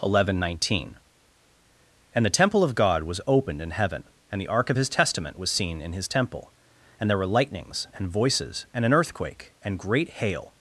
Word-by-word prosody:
Eleven 100 -1 +3
nineteen. 85 -2 -1 1.2
And 120 -1 +4
the 105 - +2
temple 195 +2 +6
of 155 -8 +2
God 80 -7 +3
was 85 +5 -6
opened 135 - +2
in 80 - -8
heaven: - - -2 0.3
and 100 -2 -4
the - - -7
ark 125 +5 +1
of 135 - 0
his 135 0 +1
testament 95 - +1
was 95 -1 -2
seen 85 -7 0
in 85 +2 -9
his 95 0 -4
temple. 130 +1 -2 0.5
And 105 - 0
there 100 - +3
were 95 0 -1
lightnings - - -1
and 95 - -6
voices 115 +9 0
and 120 -1 0
an 120 - +4
earthquake 170 0 0
and 100 -3 -5
great 115 - 0
hail. 100 -7 -4
100 Hz, 190 wpm, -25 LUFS, 90-130 Hz, 1.2 s, temple